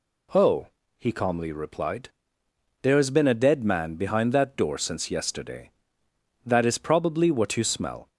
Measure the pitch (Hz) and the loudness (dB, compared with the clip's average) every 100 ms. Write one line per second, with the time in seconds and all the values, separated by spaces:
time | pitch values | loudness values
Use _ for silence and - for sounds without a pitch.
0 | _ _ _ 190 175 76 - _ _ _ | _ _ _ 2 4 2 -4 _ _ _
1 | 120 - 95 85 82 76 76 - 78 107 | -6 -2 -4 -2 -6 -8 -10 -6 -6 -6
2 | - _ _ _ _ _ _ _ 131 143 | -12 _ _ _ _ _ _ _ 2 4
3 | 135 143 143 117 131 151 107 87 80 82 | 4 2 2 4 4 4 2 0 -2 -6
4 | 95 110 117 139 131 - 82 71 - 80 | -2 0 2 0 0 -2 -4 -2 -6 -6
5 | - 85 - - 62 64 62 _ _ _ | -4 -4 -4 -8 -12 -14 -16 _ _ _
6 | _ _ _ _ 117 120 117 - - 165 | _ _ _ _ 0 2 2 -2 0 0
7 | 170 156 170 131 101 - 113 - 76 60 | 2 0 2 2 0 0 -4 -4 -6 -10
8 | - | -16